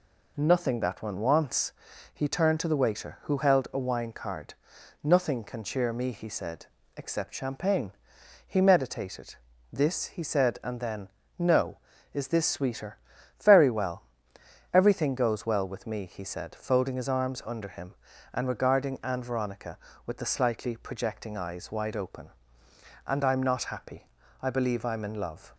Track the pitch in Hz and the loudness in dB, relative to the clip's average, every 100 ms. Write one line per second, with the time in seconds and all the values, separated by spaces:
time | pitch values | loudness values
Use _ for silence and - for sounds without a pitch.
0 | _ _ _ - 151 175 147 120 98 - | _ _ _ -2 4 4 4 0 0 -2
1 | 110 95 113 151 143 - - _ - - | -6 -2 4 4 2 -2 -4 _ -20 -20
2 | - - 147 - 160 156 165 147 123 104 | -20 -4 -4 2 2 2 0 2 2 0
3 | 82 - - 143 143 135 - 135 127 120 | -10 -12 -4 0 4 4 2 -4 -2 -2
4 | 117 - 110 87 73 - _ - - _ | -4 -6 -6 -6 -10 -20 _ -20 -20 _
5 | 147 180 170 127 110 113 107 131 120 117 | 4 4 4 -4 -4 -10 -6 -2 0 0
6 | 127 117 110 - 90 82 - _ _ - | -4 -4 -10 -8 -8 -8 -14 _ _ -14
7 | - - 95 - 135 135 190 190 101 - | -8 -6 -6 -6 -8 -2 0 0 -2 -10
8 | _ - - - _ 185 190 180 131 - | _ -20 -20 -20 _ 4 6 6 4 -4
9 | 95 - - - _ _ _ 120 147 - | -8 -10 -16 -20 _ _ _ 0 2 2
10 | - - 160 147 127 107 120 123 117 107 | -8 -8 -2 2 2 2 -6 -4 -4 -4
11 | 98 _ _ - 175 151 87 - _ - | -8 _ _ -2 4 4 4 -6 _ -20
12 | _ 143 135 165 160 - 135 113 104 - | _ -6 0 0 0 0 -2 -2 -10 -12
13 | _ - - _ - 190 139 110 92 85 | _ -20 -20 _ 8 10 10 4 -2 -4
14 | _ _ _ - - - _ 180 196 196 | _ _ _ -20 -20 -20 _ 4 6 4
15 | 147 123 117 107 - 107 95 92 - 107 | 0 0 0 0 0 0 0 -6 -6 -6
16 | 92 - 95 90 82 - - 127 127 127 | -6 -10 -10 -8 -10 -12 0 2 2 -4
17 | 123 131 131 131 - 117 101 - 90 - | -2 -2 -2 -6 -8 -8 -8 -10 -12 -16
18 | _ - - - 127 120 131 135 135 131 | _ -20 -10 -4 -4 0 2 2 0 -6
19 | 123 127 120 117 104 98 90 78 - - | -6 -6 -4 -4 -4 -8 -12 -12 -18 -14
20 | - - 117 - 123 113 127 113 - 123 | -10 -6 -6 0 0 0 -6 -6 -10 -4
21 | 113 - 110 104 87 87 - 110 107 107 | -4 -4 -10 -6 -6 -8 -6 -4 -4 -4
22 | 95 - 73 _ _ _ _ - - - | -8 -10 -16 _ _ _ _ -20 -20 -14
23 | - 143 139 131 131 127 - 104 - 87 | -4 0 2 2 0 0 -4 -10 -10 -16
24 | _ _ - _ 131 127 127 120 120 113 | _ _ -20 _ -2 0 0 0 -2 -4
25 | 104 107 87 80 - | -4 -4 -6 -6 -18